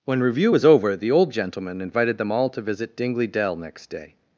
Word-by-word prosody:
When 130 -2 -2
review 135 - +2
was - - +3
over 145 -10 +6
the 105 +4 -4
old 180 -6 +3
gentleman 95 -3 -7
invited 115 +5 -1
them 105 -1 -4
all 125 +4 0
to 130 - -9
visit 110 +1 -7
Dingley 120 -1 -3
Dell 100 -4 -3
next 80 -2 -15
day. - - -14
115 Hz, 220 wpm, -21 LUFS, 100-125 Hz, -, over